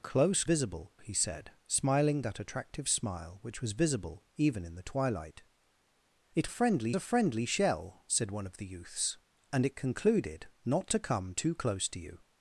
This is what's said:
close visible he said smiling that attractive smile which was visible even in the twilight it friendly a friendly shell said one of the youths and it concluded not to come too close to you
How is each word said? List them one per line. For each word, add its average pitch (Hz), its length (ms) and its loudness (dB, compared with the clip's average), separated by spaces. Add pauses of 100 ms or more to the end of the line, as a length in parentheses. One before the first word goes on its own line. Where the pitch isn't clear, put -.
close 170 420 2
visible 98 540 0
he - 180 -12
said - 380 -4 (160)
smiling 147 560 4
that 110 160 -4
attractive - 500 -6
smile 90 540 -2
which - 180 -10
was 110 120 -4
visible 117 520 -2 (100)
even 123 300 2
in 85 100 -12
the 90 80 -12
twilight 107 600 -2 (920)
it - 160 0
friendly 147 460 2
a 185 60 0
friendly 160 440 2
shell 101 640 0
said 107 220 0
one 101 160 -6
of 90 100 -12
the 101 100 -8
youths - 520 -6 (340)
and 135 140 4
it 135 100 -2
concluded 131 680 2 (180)
not 143 240 0
to 214 100 4
come 95 360 -2
too 165 200 0
close 101 360 -2
to 90 100 -10
you 85 200 -14 (220)